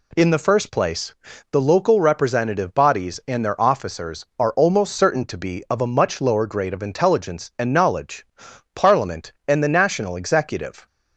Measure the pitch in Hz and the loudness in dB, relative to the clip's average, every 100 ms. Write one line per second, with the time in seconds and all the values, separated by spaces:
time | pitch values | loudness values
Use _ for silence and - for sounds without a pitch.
0 | _ - 170 160 - 208 - - 90 82 | _ 0 2 2 2 0 0 -2 -2 -4
1 | - _ - - _ 143 135 185 190 220 | -10 _ -20 -20 _ 0 4 2 4 4
2 | 156 151 135 120 113 101 92 139 147 113 | 4 2 0 0 -2 -4 -2 2 2 2
3 | 90 - - 123 107 - 117 139 98 - | -4 -10 -6 -4 -4 0 0 0 -6 -10
4 | 82 78 - - 113 - 165 196 196 - | -10 -12 -16 -2 0 2 2 2 -2 2
5 | 190 127 117 92 95 90 - 120 123 123 | 0 2 -6 -8 -8 -8 -6 -4 -2 0
6 | 185 - 131 107 110 104 95 95 101 95 | 0 0 -2 0 -2 -4 -4 -6 -8 -2
7 | 180 143 95 87 - - 120 151 180 87 | 0 0 -4 -12 -12 -6 0 2 2 0
8 | 73 - _ _ - - _ - 190 196 | -8 -18 _ _ -20 -20 _ 2 4 4
9 | 95 82 - _ - 147 147 170 196 - | 2 -6 -12 _ -2 0 2 2 0 -2
10 | 98 90 90 156 147 98 71 - _ _ | -6 -8 0 -2 0 -8 -8 -14 _ _
11 | _ | _